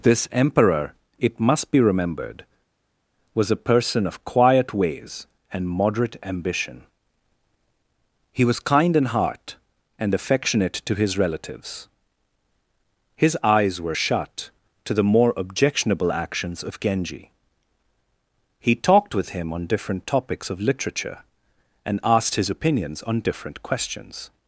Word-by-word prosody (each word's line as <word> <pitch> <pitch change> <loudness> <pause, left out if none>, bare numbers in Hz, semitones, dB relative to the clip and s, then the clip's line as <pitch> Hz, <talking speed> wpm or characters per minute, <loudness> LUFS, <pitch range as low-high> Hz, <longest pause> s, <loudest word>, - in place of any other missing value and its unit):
This 115 -2 +4
Emperor, 125 - +3 0.2
it - - -1
must 130 +7 +2
be 145 - +5
remembered, 90 - 0 0.9
was - - 0
a - - -1
person 120 -2 +2
of 90 - -8
quiet 130 0 +5
ways 100 -2 -4 0.2
and 90 -2 -5
moderate 105 +6 -1
ambition. 90 -9 -4 1.5
He 125 - +1
was 120 0 +2
kind 155 +4 +3
in 145 - +4
heart, 115 -2 -3 0.4
and 105 -3 -2
affectionate 110 -3 +1
to 110 - -3
his 100 -2 0
relatives. 90 -6 -4 1.3
His 160 +2 +3
eyes 105 -4 +3
were 80 -1 -4
shut - - -2 0.4
to - - -3
the 105 - +3
more 115 +4 +4
objectionable 95 +10 +1
actions 85 -1 -5
of - - -10
Genji. 95 -5 -4 1.3
He 120 - +3
talked 195 - +4
with 95 -5 -2
him 85 -3 -6
on 85 0 -7
different 100 -2 -4
topics - - -2
of - - -7
literature, - - -3 0.7
and 105 -1 -2
asked 115 -1 +3
his 100 -2 0
opinions 100 - -2
on 115 0 -2
different - - -6
questions. - - -6
105 Hz, 125 wpm, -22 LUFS, 95-120 Hz, 1.5 s, be